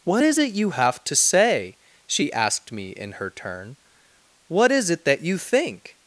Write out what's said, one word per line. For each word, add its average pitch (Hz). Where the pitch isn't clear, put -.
"What 202
is 311
it 285
you 202
have 127
to 147
say?" 175
she -
asked 113
me 98
in 101
her 98
turn. 95
"What 220
is 254
it 170
that 139
you 180
think?" 240